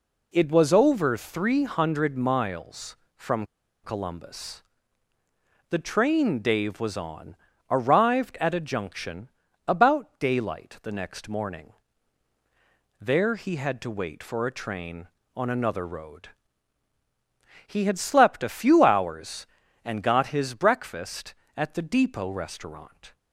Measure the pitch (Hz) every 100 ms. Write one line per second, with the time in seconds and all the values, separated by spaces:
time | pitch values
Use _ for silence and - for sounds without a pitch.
0 | _ _ _ 170 156 160 147 185 294 254
1 | 147 113 - 160 208 269 269 - 160 147
2 | 151 131 127 131 104 85 - - - -
3 | _ _ - 117 104 _ _ _ - 104
4 | 95 85 - - - - _ _ _ _
5 | _ _ _ _ _ _ _ 165 - 208
6 | 262 320 262 127 110 110 104 98 113 98
7 | 82 78 90 - _ _ _ 131 120 165
8 | 233 247 254 - 165 175 151 127 98 -
9 | - 85 120 _ _ _ - 175 247 294
10 | 220 _ 135 127 104 80 - - - 104
11 | 90 - - 107 104 82 76 _ _ _
12 | _ _ _ _ _ _ _ _ _ _
13 | 107 147 214 226 190 160 139 131 123 101
14 | 85 - - 117 120 - - 92 85 85
15 | 85 _ _ - 123 123 117 98 87 82
16 | 78 73 - _ _ _ _ _ _ _
17 | _ _ _ _ _ - _ 208 196 185
18 | - 285 233 - 117 - 247 330 131 101
19 | 90 80 - - - _ _ _ 113 107
20 | 104 123 135 147 135 120 202 240 - 85
21 | 92 - - - _ - 156 - 165 254
22 | 262 - 95 95 80 - 82 78 76 _
23 | - _ _